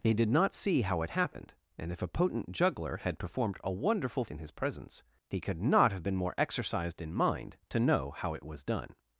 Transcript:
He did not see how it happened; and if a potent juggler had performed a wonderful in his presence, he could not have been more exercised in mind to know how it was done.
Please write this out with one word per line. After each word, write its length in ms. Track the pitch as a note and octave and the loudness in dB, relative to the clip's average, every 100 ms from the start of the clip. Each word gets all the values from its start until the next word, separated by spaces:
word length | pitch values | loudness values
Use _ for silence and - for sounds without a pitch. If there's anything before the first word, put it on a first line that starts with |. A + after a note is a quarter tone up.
He 100 | A2 | 4
did 140 | G#2+ A2+ | 4 4
not 260 | C#3+ G3 | 4 4
see 260 | - G3+ D#3 | 2 2 2
how 220 | F#2+ F2+ | 4 2
it 80 | E2 | 0
happened; 420 | F3+ F3+ - - - _ - | 0 -2 -4 -14 -20 _ -10
and 140 | E2 | -6
if 100 | F2 | -4
a 60 | F2 | -2
potent 440 | - F3+ A#2 - | 2 2 0 -4
juggler 460 | F#2 F3+ C3+ D2+ D#2+ | 0 0 0 -4 -2
had 220 | F#2+ E2 | -2 -2
performed 400 | E2+ - A2 - | -4 0 -2 0
a 80 | - | -4
wonderful 540 | F#2+ D3+ A3 C#3 - A#2+ | 0 0 0 0 -2 -4
in 80 | D2+ | -6
his 140 | D#2 | -10
presence, 520 | - C#3 D2 - - _ _ _ | -4 -4 -4 -10 -12 _ _ _
he 100 | F#2+ | -4
could 180 | - E2 | -2 0
not 320 | G#2+ G3+ B2 | 2 4 4
have 120 | F#2+ | 2
been 140 | F2+ F#2 | 0 0
more 180 | F2+ - | 0 0
exercised 640 | D#3 - - G2+ F2 - | 0 0 -2 -2 -2 -4
in 140 | D#2+ | -6
mind 420 | F#2 E3+ D2+ G#1 - _ | 0 0 0 -6 -14 _
to 80 | A#2 | 2
know 320 | B2 A#2+ C#2 | 4 2 0
how 240 | - F2 | -4 -4
it 80 | D#2+ | -4
was 200 | D2+ D2+ | -6 -8
done. 320 | - A2 A#1+ - _ | -2 -2 -4 -14 _